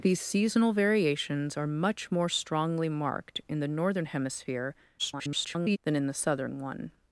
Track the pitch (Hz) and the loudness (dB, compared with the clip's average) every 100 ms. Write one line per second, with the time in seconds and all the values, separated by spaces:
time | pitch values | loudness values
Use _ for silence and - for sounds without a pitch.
0 | 190 185 - 202 214 233 233 208 202 214 | 4 4 2 2 4 4 4 4 4 4
1 | 156 143 - 143 143 147 147 151 190 220 | 4 2 -2 -2 -2 -2 -2 0 0 0
2 | - 175 175 - - 156 160 165 160 151 | -2 0 2 -2 -2 0 0 0 -2 0
3 | 147 - - - - 151 143 151 180 190 | -2 -4 -8 -14 -6 -4 -2 0 0 0
4 | 160 147 131 - - 127 131 - _ _ | -2 -2 -4 -4 -6 -4 -4 -8 _ _
5 | - 139 143 143 - 170 170 151 - 147 | -6 -4 -4 -4 -4 -2 0 0 0 0
6 | 139 139 - 135 127 139 135 135 165 _ | 0 0 0 0 -2 -6 -8 -8 -10 _
7 | _ | _